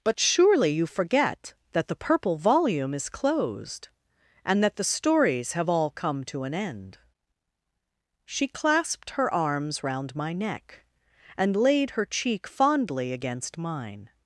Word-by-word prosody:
"'But 220 +1 0
surely 365 - +6
you 165 +2 0
forget 195 - 0 0.2
that - - 0
the - - -4
Purple 255 - 0
Volume 195 - +2
is 140 -1 -4
closed, 280 +3 -3 0.6
and 195 +2 +3
that 210 -1 +2
the 200 - -4
stories 185 - +2
have 170 0 -2
all 160 -3 +2
come 150 -4 -4
to 135 0 -7
an 135 +3 -6
end?" 110 - -7 1.3
She 280 - -2
clasped 310 +4 0
her 265 -2 0
arms 150 -2 -1
round 135 0 -5
my 150 +2 -4
neck, 210 +5 -7 0.5
and 195 +1 +1
laid 275 +4 +3
her 215 - -1
cheek 220 -2 -2
fondly 255 - +1
against 125 +2 -6
mine. 120 -11 -8
170 Hz, 145 wpm, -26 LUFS, -, 1.3 s, surely